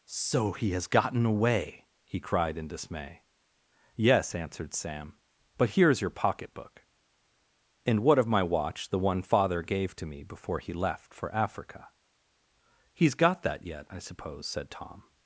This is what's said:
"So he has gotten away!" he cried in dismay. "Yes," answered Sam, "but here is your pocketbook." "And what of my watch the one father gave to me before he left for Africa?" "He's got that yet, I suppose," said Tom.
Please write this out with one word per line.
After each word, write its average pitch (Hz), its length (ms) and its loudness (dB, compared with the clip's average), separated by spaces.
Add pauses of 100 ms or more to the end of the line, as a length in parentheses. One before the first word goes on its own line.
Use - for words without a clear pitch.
"So 107 480 0
he 107 180 -2
has 87 160 -2
gotten 117 380 4
away!" 110 640 0 (180)
he - 140 -6
cried 82 380 0
in 80 100 -6
dismay. 78 560 -10 (720)
"Yes," 113 400 2
answered 82 380 -8
Sam, 76 440 -10 (400)
"but 120 140 2
here 175 180 6
is 131 120 2
your 98 80 0
pocketbook." - 760 -6 (1000)
"And 110 160 4
what 139 180 6
of 113 80 2
my 107 160 4
watch 80 460 -2
the 95 100 0
one 92 220 2
father 92 400 2
gave 95 360 -4
to - 80 -8
me 71 180 -10
before 85 360 -6
he - 140 -8
left 87 400 -4
for - 200 -8
Africa?" - 560 -4 (1040)
"He's 143 220 4
got 175 280 2
that - 200 -4
yet, 76 260 -10
I 95 100 -10
suppose," - 480 -12
said 78 240 -8
Tom. - 400 -14 (140)